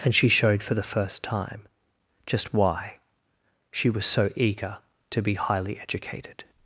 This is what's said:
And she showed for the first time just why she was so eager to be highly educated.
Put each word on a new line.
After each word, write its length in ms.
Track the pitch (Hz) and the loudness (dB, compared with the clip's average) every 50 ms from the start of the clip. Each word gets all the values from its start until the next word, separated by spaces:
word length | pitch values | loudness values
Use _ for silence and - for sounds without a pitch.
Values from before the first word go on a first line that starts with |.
| - | 2
And 120 | 131 113 | 2 4
she 120 | - - | 4 4
showed 360 | 117 - - - 107 104 98 - | 4 4 4 4 4 4 2 0
for 100 | - 117 | -2 -4
the 100 | 110 98 | -4 -4
first 380 | - - 110 98 95 - - | -2 -2 -2 -2 -2 -6 -10
time 400 | - - 120 101 92 - - 110 - - _ _ _ _ _ _ _ _ _ _ _ | -6 -4 -4 -4 -4 -6 -10 -16 -18 -20 _ _ _ _ _ _ _ _ _ _ _
just 280 | - - 113 - - - | -4 -2 -2 -2 0 2
why 440 | 107 101 92 82 - 98 104 - _ _ _ _ _ _ _ _ _ _ _ _ _ _ _ | 4 4 4 4 0 -8 -10 -14 _ _ _ _ _ _ _ _ _ _ _ _ _ _ _
she 200 | - - - 123 | -6 0 0 2
was 160 | 110 107 95 | 2 2 0
so 260 | - - - 104 98 - | 2 2 2 2 2 2
eager 420 | - 123 107 101 - 107 95 104 - _ _ _ _ _ _ | 0 0 0 0 -2 -6 -8 -8 -12 _ _ _ _ _ _
to 100 | - 113 | -4 0
be 140 | 101 104 101 | 0 0 -2
highly 440 | - - - 104 95 92 98 - - | -2 0 0 0 -2 -2 -4 -8 -10
educated. 640 | - - - - - - - - - - - - - _ _ _ _ | -8 -8 -8 -6 -6 -10 -12 -12 -14 -16 -20 -20 -20 _ _ _ _